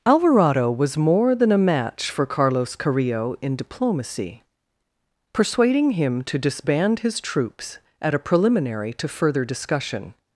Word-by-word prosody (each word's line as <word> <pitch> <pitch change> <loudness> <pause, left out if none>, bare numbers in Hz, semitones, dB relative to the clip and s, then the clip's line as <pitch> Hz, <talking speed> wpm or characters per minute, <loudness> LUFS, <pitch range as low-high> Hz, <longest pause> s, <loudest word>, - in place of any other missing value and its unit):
Alvarado 215 - +5
was 140 +4 -1
more 185 +12 +4
than 240 -3 +3
a 200 - +5
match 155 -11 0
for 145 - -1
Carlos 130 -3 0
Carrillo 125 -4 -2
in 135 0 -4
diplomacy, 160 - -5 0.9
persuading 250 +7 +3
him 130 - -1
to 145 +2 -4
disband 150 +10 0
his 225 -1 -2
troops 420 - -5 0.2
at 155 -1 0
a - - 0
preliminary 140 - +1
to 155 - -6
further 145 -3 -1
discussion. 135 +3 -5
150 Hz, 135 wpm, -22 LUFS, -, 0.9 s, Alvarado